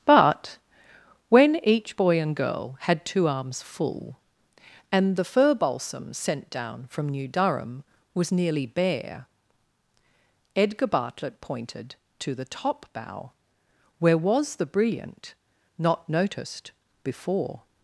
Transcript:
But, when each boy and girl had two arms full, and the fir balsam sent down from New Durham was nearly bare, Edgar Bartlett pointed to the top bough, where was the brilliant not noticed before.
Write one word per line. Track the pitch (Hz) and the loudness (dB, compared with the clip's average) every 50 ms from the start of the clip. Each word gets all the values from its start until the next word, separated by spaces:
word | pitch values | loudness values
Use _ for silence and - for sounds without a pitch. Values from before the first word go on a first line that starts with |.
| _ | _
But, | - 294 254 147 147 - - - - - _ _ _ _ _ _ _ - - _ _ _ _ _ _ | 8 8 8 8 6 2 0 -8 -18 -18 _ _ _ _ _ _ _ -20 -20 _ _ _ _ _ _
when | 226 247 285 302 302 359 - | 8 8 8 8 4 2 2
each | 214 220 226 - - - | 2 2 2 0 -8 -2
boy | - 196 180 170 165 | 2 4 4 4 4
and | 156 151 151 | 2 -2 -2
girl | 139 131 123 - - - 120 135 - | -2 -2 -2 -4 -6 -8 -10 -12 -6
had | - - 175 151 - | 0 0 0 0 -2
two | - - 196 175 | -4 0 0 2
arms | 156 135 131 131 131 127 - | 2 0 -2 -6 -8 -10 -12
full, | - - - - 165 135 - - - - - _ _ _ _ _ _ _ _ - - - - - _ _ | -14 -14 -6 -4 -4 -4 -4 -6 -12 -14 -16 _ _ _ _ _ _ _ _ -20 -20 -20 -20 -20 _ _
and | - 190 196 190 190 | 2 2 2 2 0
the | 190 180 | -2 -4
fir | - - 254 269 294 294 | 0 4 4 4 4 4
balsam | 226 170 139 120 127 - - - 131 135 139 135 | 2 0 -2 -2 -4 -8 -10 -10 -12 -12 -12 -12
sent | - - - 156 139 - _ | -6 -4 -4 -4 -4 -6 _
down | - 131 120 113 120 120 131 | -10 -8 -8 -8 -10 -12 -14
from | - - - 147 | -10 -6 -4 -4
New | 147 139 135 135 | -4 -4 -4 -6
Durham | 131 131 180 190 190 147 - - 120 123 135 - _ _ _ _ _ _ | -4 -2 0 0 0 0 -2 -6 -10 -12 -14 -16 _ _ _ _ _ _
was | 185 175 - | -4 -2 0
nearly | 190 180 175 170 156 147 135 | 0 0 2 2 0 -2 -4
bare, | 113 _ 175 180 185 160 113 - - 85 110 127 _ _ _ _ _ _ _ _ _ _ _ _ _ _ _ _ _ _ _ _ _ _ _ _ _ _ | -2 _ -2 0 0 -2 -4 -6 -10 -12 -14 -16 _ _ _ _ _ _ _ _ _ _ _ _ _ _ _ _ _ _ _ _ _ _ _ _ _ _
Edgar | 196 202 208 214 - 277 | 0 0 0 0 -4 -2
Bartlett | 202 - 139 120 123 - - - 131 - _ | 0 0 -2 -2 -4 -8 -8 -10 -10 -10 _
pointed | - - 139 120 117 - - 117 110 127 - _ _ _ _ _ | -10 -8 -8 -8 -8 -10 -12 -14 -14 -14 -18 _ _ _ _ _
to | - 156 131 | -6 -6 -6
the | 120 131 | -6 -8
top | _ - - - 269 294 - - _ | _ -12 -4 -4 -4 -4 -4 -10 _
bough, | _ 113 113 - 95 101 - - _ _ _ _ _ _ _ _ _ _ _ _ _ | _ -12 -12 -10 -12 -12 -14 -14 _ _ _ _ _ _ _ _ _ _ _ _ _
where | _ 165 170 165 | _ 4 4 4
was | 160 160 190 226 277 294 - - | 4 4 2 2 2 0 -2 -4
the | - 175 | -6 -6
brilliant | 139 - 196 226 233 180 - - - - _ - - - _ _ _ _ _ _ _ _ | -2 0 0 0 0 0 -4 -8 -14 -16 _ -20 -20 -20 _ _ _ _ _ _ _ _
not | - 160 170 165 - - - | 0 0 0 0 0 -2 -2
noticed | 156 165 190 202 - - 123 - - - _ - _ _ _ _ _ _ _ | 0 0 0 0 -4 -8 -12 -12 -14 -16 _ -18 _ _ _ _ _ _ _
before. | 135 127 - - 180 185 196 139 - - 107 _ _ _ _ | -8 -8 -6 -4 -4 -2 -2 -2 -6 -8 -14 _ _ _ _